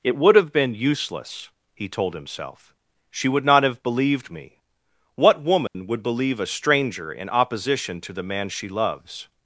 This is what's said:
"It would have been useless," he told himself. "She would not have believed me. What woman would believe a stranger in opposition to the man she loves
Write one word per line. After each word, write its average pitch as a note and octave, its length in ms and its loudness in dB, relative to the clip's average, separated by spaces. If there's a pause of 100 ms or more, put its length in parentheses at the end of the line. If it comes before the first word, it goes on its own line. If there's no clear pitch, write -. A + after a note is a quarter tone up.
"It B2+ 140 2
would F3+ 180 8
have F3+ 160 0
been C3+ 220 2
useless," A2 760 -4 (240)
he G#2 120 -8
told F#2 280 -4
himself. C#2 580 -12 (380)
"She - 160 -4
would C3 180 0
not C#3+ 160 8
have B2+ 220 0
believed C3 480 0
me. D2+ 260 -16 (560)
What E3 300 4
woman C#3+ 420 0
would A2+ 160 -4
believe A#2+ 380 -2
a F#2+ 80 -4
stranger A#2 640 -2
in D2 180 -12
opposition A#2+ 720 0
to - 120 -14
the F2+ 100 -8
man G2 260 -4
she - 180 -10
loves F#2+ 600 -4 (160)